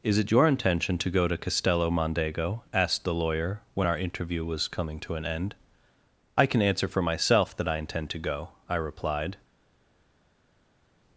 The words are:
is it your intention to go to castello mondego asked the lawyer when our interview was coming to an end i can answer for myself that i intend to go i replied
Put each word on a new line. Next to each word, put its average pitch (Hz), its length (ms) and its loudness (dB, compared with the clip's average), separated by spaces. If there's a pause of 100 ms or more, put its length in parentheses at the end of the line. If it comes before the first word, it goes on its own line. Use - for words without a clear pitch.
is 104 140 4
it 107 140 2
your 131 160 6
intention 92 500 2
to 87 140 -2
go 90 160 4
to 85 100 0
castello 85 540 0
mondego 82 720 0 (100)
asked 92 300 0
the 87 100 -2
lawyer 82 480 -2 (140)
when 95 120 2
our 85 140 0
interview 87 460 -4
was 82 240 -4
coming 82 320 -6
to - 160 -6
an 80 100 -6
end 82 300 -4 (840)
i 135 80 6
can 120 160 2
answer 98 260 2
for 92 140 0
myself 87 540 2
that 82 120 -2
i 80 100 0
intend 78 340 -6
to - 80 -8
go 78 320 -6 (180)
i 87 80 -2
replied 78 600 -4 (1800)